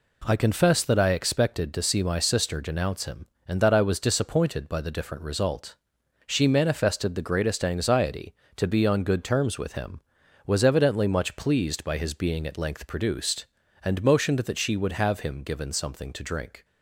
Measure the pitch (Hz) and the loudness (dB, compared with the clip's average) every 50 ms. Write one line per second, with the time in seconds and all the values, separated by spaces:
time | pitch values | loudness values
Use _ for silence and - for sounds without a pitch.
0 | _ _ _ _ - - 110 107 - 110 104 - 175 175 165 - - - 117 104 | _ _ _ _ 0 0 0 2 2 0 2 4 4 4 4 2 2 2 4 4
1 | 98 95 92 87 - - - - 120 113 - - 85 73 - 87 85 - - 104 | 4 4 2 0 -2 -2 0 2 0 0 0 -4 -4 -4 -4 -4 -2 0 0 0
2 | 92 90 85 85 - - - 110 - - - 76 71 - 80 82 90 95 95 - | 0 0 0 0 0 2 2 0 0 -2 -4 -6 -6 -4 -4 -2 -2 -2 -4 -6
3 | - - - - - _ _ _ _ - 92 92 110 110 107 107 104 98 - - | -8 -10 -10 -12 -16 _ _ _ _ -6 0 4 4 6 6 6 4 4 0 0
4 | - 123 - - - - - 160 170 156 - - 71 - - 80 73 80 76 - | 0 0 0 0 -2 0 2 2 2 2 -2 -6 -6 -4 -6 -4 -4 -4 -6 -6
5 | 82 - - 71 80 76 73 - 101 90 71 - - - - _ _ _ _ _ | -6 -6 -10 -10 -8 -8 -2 0 0 0 -2 -4 -10 -18 -20 _ _ _ _ _
6 | _ _ _ _ _ - - - 143 139 135 139 156 165 143 - - 104 - - | _ _ _ _ _ -4 0 2 4 4 4 4 2 2 0 2 0 0 0 0
7 | - 98 90 92 82 - 87 90 107 110 104 - - 90 87 87 87 - 123 127 | -2 -2 -2 -4 -2 0 0 2 2 0 0 0 -2 0 0 0 2 2 2 2
8 | 120 - - - - - _ _ _ _ _ - 101 90 110 110 110 104 101 101 | 2 0 -4 -8 -12 -12 _ _ _ _ _ -4 -2 2 2 2 4 4 2 2
9 | 92 95 95 90 - - 120 135 143 120 - - 69 - - - 62 50 50 - | 2 0 0 0 0 0 0 2 2 0 -4 -6 -8 -8 -6 -8 -8 -8 -12 -16
10 | _ _ _ _ _ _ _ _ _ - 101 98 120 131 135 156 147 139 104 110 | _ _ _ _ _ _ _ _ _ 0 2 6 6 6 6 6 4 4 4 2
11 | 107 101 95 90 90 - - - - 139 147 131 92 76 78 - - 76 78 78 | 2 2 2 2 0 -2 -6 -4 -2 0 0 2 0 -2 -4 -6 -4 -4 -2 -2
12 | 85 78 76 _ 90 85 82 80 78 73 - - 80 78 80 - - - - - | -2 -4 -4 _ -2 -2 -2 -2 -4 -6 -6 -4 -6 -6 -6 -8 -12 -10 -6 -2
13 | 110 110 78 62 - - - - - _ _ _ _ _ _ _ - 95 95 95 | -2 -2 -2 -2 -4 -4 -6 -6 -8 _ _ _ _ _ _ _ -4 -2 -2 2
14 | 101 131 147 147 - - 143 127 117 - - - - - 110 98 98 98 87 - | 4 4 4 4 4 0 -2 -2 -2 -4 -4 -4 -2 -2 -2 0 -2 -2 0 0
15 | 107 104 104 - - 73 67 71 71 - 78 71 76 69 - - - 73 71 - | 0 0 0 -2 -4 -6 -6 -6 -6 -6 -6 -6 -6 -6 -6 -6 -6 -6 -8 -10
16 | 69 67 - - - - 87 80 60 - - - _ _ _ _ | -12 -12 -10 -12 -8 -6 -6 -6 -6 -10 -18 -20 _ _ _ _